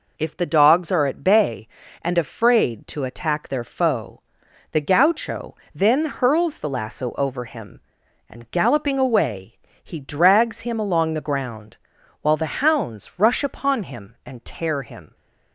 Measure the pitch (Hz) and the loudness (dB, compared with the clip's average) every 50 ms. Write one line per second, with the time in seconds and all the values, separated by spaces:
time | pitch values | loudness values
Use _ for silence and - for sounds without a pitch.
0 | _ _ _ _ 156 156 _ - 180 147 160 156 147 147 165 180 175 - 190 165 | _ _ _ _ -6 -6 _ -4 -2 2 4 6 6 6 6 4 2 -2 0 0
1 | 143 143 - 143 139 180 202 220 190 123 113 101 110 _ _ - - - - - | 0 0 -2 0 2 4 4 4 4 2 -2 -8 -12 _ _ -20 -20 -20 -20 -6
2 | - 175 180 170 151 - - - 226 240 247 226 170 127 117 104 - - - 151 | -4 0 0 0 0 -2 -4 0 2 4 4 4 2 0 -2 -6 -10 -10 -6 -4
3 | 135 127 _ - - 160 147 151 - - 139 127 117 - - - 175 165 135 117 | -6 -4 _ -4 -2 -2 -2 -2 -4 -6 -4 -4 -4 -6 -4 0 0 0 0 -2
4 | 107 110 113 _ _ _ _ _ _ _ _ _ _ _ - 156 147 - 185 190 | -6 -10 -16 _ _ _ _ _ _ _ _ _ _ _ -2 -2 0 2 2 4
5 | 269 330 330 - - - 113 - - - - _ _ _ _ 143 185 214 247 294 | 4 2 2 -2 -6 -6 -6 -8 -8 -12 -16 _ _ _ _ 0 2 2 4 2
6 | 320 285 226 - 254 247 294 330 349 330 - - - 147 135 120 110 110 - - | 0 -4 -2 0 2 2 4 2 2 0 -2 -4 -6 -4 -2 -4 -4 -4 -4 -4
7 | 131 120 - - 139 135 127 131 123 - - 117 107 98 92 - _ _ _ _ | -4 -4 -2 -2 -2 -2 -2 -6 -10 -8 -10 -12 -12 -12 -16 -20 _ _ _ _
8 | _ _ _ _ _ _ - 120 120 _ - 185 180 226 285 302 302 285 269 269 | _ _ _ _ _ _ -16 -16 -14 _ -2 0 2 4 2 2 0 -2 0 0
9 | 262 254 226 202 156 123 104 95 95 110 _ _ _ _ _ _ _ - 170 151 | 0 2 2 2 2 0 -2 -6 -10 -14 _ _ _ _ _ _ _ -10 -10 -10
10 | 135 - 147 143 170 185 196 214 240 233 214 - - 240 226 220 214 202 180 165 | -8 -8 -2 4 4 6 6 6 2 2 -2 -6 -4 -4 -4 -4 -2 0 0 2
11 | 160 160 160 156 147 - 143 139 135 123 113 107 107 110 - _ _ _ _ _ | 2 0 -2 -4 -2 -2 -2 -2 -2 -6 -8 -10 -14 -16 -20 _ _ _ _ _
12 | _ _ _ _ _ 151 156 151 160 151 - - 269 311 320 285 180 123 113 101 | _ _ _ _ _ 0 2 2 0 -6 -4 -2 0 2 2 2 -2 -4 -6 -10
13 | - - _ - 196 233 233 - - 269 - - - 277 269 240 170 123 139 113 | -12 -16 _ 2 2 2 2 0 -4 -4 -6 -4 -2 -2 -2 -2 -4 -8 -10 -12
14 | 101 101 - _ _ - 135 120 _ - - - 170 165 151 143 131 - 123 104 | -12 -14 -20 _ _ -12 -12 -10 _ -10 -6 -4 -2 -2 -2 -2 -4 -8 -14 -14
15 | - - _ _ _ _ _ _ _ _ | -16 -18 _ _ _ _ _ _ _ _